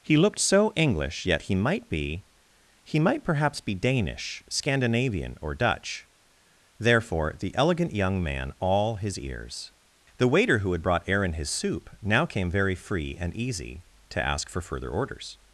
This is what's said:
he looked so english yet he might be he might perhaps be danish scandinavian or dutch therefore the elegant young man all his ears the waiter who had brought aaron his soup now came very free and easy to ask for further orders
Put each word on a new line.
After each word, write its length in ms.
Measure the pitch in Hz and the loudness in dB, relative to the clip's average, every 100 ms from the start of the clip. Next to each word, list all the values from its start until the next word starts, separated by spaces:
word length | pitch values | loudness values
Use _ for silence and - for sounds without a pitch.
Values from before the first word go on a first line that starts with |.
he 160 | - 151 | 4 4
looked 220 | 208 - | 4 2
so 340 | - 196 214 | 4 4 4
english 500 | - 156 82 69 - | 2 2 2 -2 -2
yet 180 | 90 80 | 0 0
he 120 | - | 2
might 320 | 95 117 202 - | 0 2 -2 -4
be 380 | 80 71 85 - _ _ _ _ _ | -4 -4 -6 -12 _ _ _ _ _
he 160 | - 156 | -2 2
might 240 | 165 302 | 2 0
perhaps 380 | - 147 147 - | -2 0 0 -2
be 140 | - | -6
danish 680 | 92 123 131 82 62 - - - | -2 0 2 -2 -4 -10 -12 -6
scandinavian 880 | - 147 135 123 117 131 95 62 62 | -4 -2 0 2 2 0 -2 -6 -8
or 140 | 76 | -8
dutch 560 | 71 117 - - - - _ _ _ _ _ _ _ | 0 0 0 -6 -12 -14 _ _ _ _ _ _ _
therefore 560 | 110 117 110 80 78 - | 4 4 2 -2 -2 -2
the 160 | 98 | -4
elegant 400 | - 151 170 170 | 2 2 2 -2
young 300 | 104 92 95 | 0 0 0
man 300 | 82 67 65 - | -2 -2 -6 -4
all 360 | 92 101 107 110 | 0 2 0 -2
his 240 | 104 92 | -6 -6
ears 540 | 67 60 58 - - _ _ _ _ - | -8 -10 -10 -14 -16 _ _ _ _ 0
the 120 | 123 | 4
waiter 300 | 156 240 120 | 4 4 2
who 120 | 95 | 2
had 100 | 90 | 0
brought 260 | 85 85 - | 2 0 2
aaron 260 | 98 95 | 0 0
his 160 | 80 73 | -2 -4
soup 400 | - 202 120 - - | -4 -2 -4 -8 -8
now 240 | 101 113 165 | 2 2 2
came 240 | 107 90 | 0 0
very 260 | 101 98 90 | 2 0 -2
free 420 | - 95 69 78 | -4 -4 -4 -6
and 160 | 87 107 | -6 -4
easy 480 | 123 107 58 76 - _ _ | -6 -6 -10 -14 -18 _ _
to 160 | - 65 | -4 -2
ask 220 | 71 - | -2 -4
for 140 | 90 | -8
further 280 | - 67 62 | -6 -6 -4
orders 500 | 82 135 - - - _ | -4 -4 -8 -16 -18 _